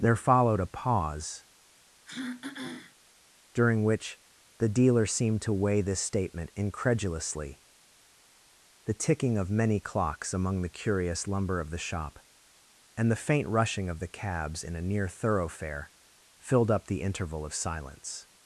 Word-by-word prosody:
There 115 0 +6
followed 120 -3 +6
a 95 - +1
pause, 75 -2 -2 2.1
during 115 -3 +4
which 110 0 0 0.4
the 115 - +3
dealer 120 0 +6
seemed 110 +1 +1
to 110 - 0
weigh 100 +1 +3
this 95 -2 0
statement 85 -3 -2
incredulously. 95 - -2 1.2
The 110 - -1
ticking 130 -1 +2
of 95 -2 -1
many 110 0 +3
clocks 95 - -2
among 95 -1 0
the 85 -3 -7
curious 90 -5 -1
lumber 95 -2 -1
of 75 - -8
the 85 - -6
shop, 85 - -6 0.8
and 115 +1 +3
the 115 -2 +1
faint 145 -3 +2
rushing 110 -2 +1
of 85 -2 -6
the 90 - -6
cabs 85 -5 -5
in 85 +1 -7
a 80 - -7
near 100 +2 -1
thoroughfare, 90 -7 -2 0.5
filled 120 -3 +3
up 105 -3 +2
the 100 -2 -2
interval 90 -6 -4
of 75 - -10
silence. 75 -5 -5
100 Hz, 140 wpm, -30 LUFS, 85-110 Hz, 2.1 s, There